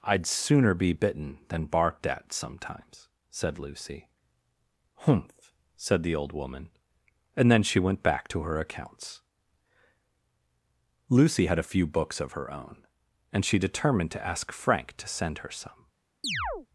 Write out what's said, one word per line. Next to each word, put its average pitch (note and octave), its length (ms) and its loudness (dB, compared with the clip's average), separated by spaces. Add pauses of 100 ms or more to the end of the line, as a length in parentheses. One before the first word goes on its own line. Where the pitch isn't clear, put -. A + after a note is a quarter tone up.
"I'd F#2+ 220 2
sooner C3 480 4
be F2+ 200 2
bitten D2+ 480 -2 (100)
than E2 160 -2
barked E2 400 0
at, - 260 -4
sometimes," - 760 -12 (200)
said - 300 -6
Lucy. - 480 -12 (920)
"Humph!" - 540 0 (220)
said F2 280 0
the E2+ 120 0
old C#2+ 160 -4
woman, C#2 380 -10 (640)
and B2 160 6
then A2+ 120 6
she - 160 2
went F#2 220 0
back - 300 0
to E2 140 -4
her D#2 160 -2
accounts. - 640 -12 (1900)
Lucy B2 380 6
had E2 140 2
a E2 120 -4
few F2+ 160 4
books D#2 340 -2
of C#2 120 -6
her C2+ 180 -8
own, - 360 -14 (460)
and G2+ 120 0
she - 140 2
determined F#2+ 520 0
to - 160 -8
ask - 240 -6
Frank - 460 -2
to - 100 -14
send D#2+ 320 -4
her - 120 -12
some. - 320 -16 (920)